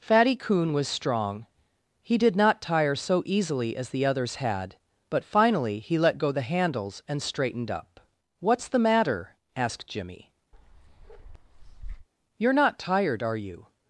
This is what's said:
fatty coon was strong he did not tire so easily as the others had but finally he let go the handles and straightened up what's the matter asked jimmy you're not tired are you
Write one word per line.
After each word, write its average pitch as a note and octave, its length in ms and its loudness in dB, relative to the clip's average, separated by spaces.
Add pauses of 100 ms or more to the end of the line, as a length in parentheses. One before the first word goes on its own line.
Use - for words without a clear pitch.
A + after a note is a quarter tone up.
fatty A#3 340 4
coon E3+ 380 0
was C#3+ 140 0
strong A2 580 -2 (560)
he A#3+ 160 0
did A3 180 4
not G#3 260 2
tire D#3 340 2
so F3+ 300 0
easily D#3 520 -2
as B2+ 120 -8
the C3 140 -2
others C3 320 0
had G2 400 -4 (360)
but D3 120 0
finally E3 580 2
he E3 180 -2
let D#3 200 4
go D3 140 0
the C#3 100 -4
handles B2 640 -4
and C#3+ 160 -4
straightened A#2+ 480 -4
up - 300 -10 (400)
what's G3+ 300 0
the B3+ 100 2
matter A3 560 0 (220)
asked B2 300 -4
jimmy F2+ 440 -10 (2000)
you're A#3 160 2
not C4+ 260 2
tired F3 440 0
are A2+ 140 -2
you G2 320 -10 (220)